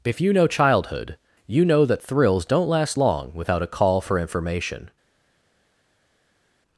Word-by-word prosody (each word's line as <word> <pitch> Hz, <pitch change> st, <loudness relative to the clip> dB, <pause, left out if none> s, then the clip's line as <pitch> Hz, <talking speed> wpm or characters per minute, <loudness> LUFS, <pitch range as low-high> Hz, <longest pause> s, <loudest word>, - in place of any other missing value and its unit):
If 120 Hz, +3 st, -4 dB
you 195 Hz, +5 st, +2 dB
know 180 Hz, -4 st, +5 dB
childhood 140 Hz, -4 st, 0 dB, 0.3 s
you 165 Hz, +6 st, +2 dB
know 150 Hz, -4 st, +4 dB
that 135 Hz, -, -1 dB
thrills 115 Hz, -10 st, +1 dB
don't 175 Hz, -, 0 dB
last 155 Hz, -3 st, -1 dB
long 75 Hz, -, -1 dB
without 85 Hz, +1 st, -3 dB
a -, -, -4 dB
call 95 Hz, +2 st, +1 dB
for 95 Hz, 0 st, -3 dB
information. 85 Hz, 0 st, -6 dB
120 Hz, 140 wpm, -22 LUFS, -, 0.3 s, know